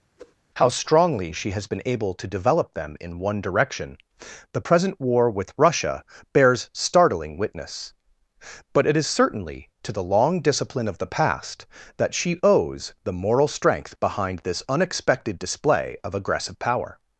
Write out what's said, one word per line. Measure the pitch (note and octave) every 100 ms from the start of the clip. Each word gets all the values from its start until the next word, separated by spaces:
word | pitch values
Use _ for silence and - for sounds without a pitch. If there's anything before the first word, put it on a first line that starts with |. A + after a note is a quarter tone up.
| _ _ - _ _ -
How | B2+
strongly | - - D#3 F3 A#2 E2+
she | E2+ A2
has | G2
been | G2 G2
able | B2+ A#2+ G#2
to | F2+ G2+
develop | G2 G#2+ E3 -
them | - D#2 D2+
in | F2 E2+
one | G2 G#2
direction, | F#2+ F#2+ C#3 - C#2 - _ _ - - _
the | C3
present | - E3+ F#3 -
war | B2+ A#2+ A#2+
with | G2 F#2 -
Russia | D#3+ - D#2 C2+ _ - -
bears | C#3+ C3 B2 -
startling | - - F3+ E3+ F2+ D2+ D#2
witness. | G#2 - C#2+ - - _ _ _ _ _ - - _
But | C#3
it | C#3 D3+
is | C#3+
certainly | - C4 A2 E2 C2+ - _
to | -
the | G#2+
long | F2+ G2+ C#3 F3+
discipline | C#3+ C3 C#3 C3 G#2+
of | F2+
the | F#2
past | - D3 C2+ - - - - - -
that | A2+
she | - F3 F3
owes | G3+ F3+ D#2 C#2 - _
the | G#2
moral | F2+ F#2+ B2 D3
strength | - E3+ E2 - -
behind | G2 F#2+ F#2+ F#2
this | F#2 F2 -
unexpected | C#3 F#3 - - B2+ A#2 F2+
display | F2+ - D3 A2 C2 -
of | G2+ G2
aggressive | F#2+ D#2 - -
power. | A#2+ A#2+ C#2 - _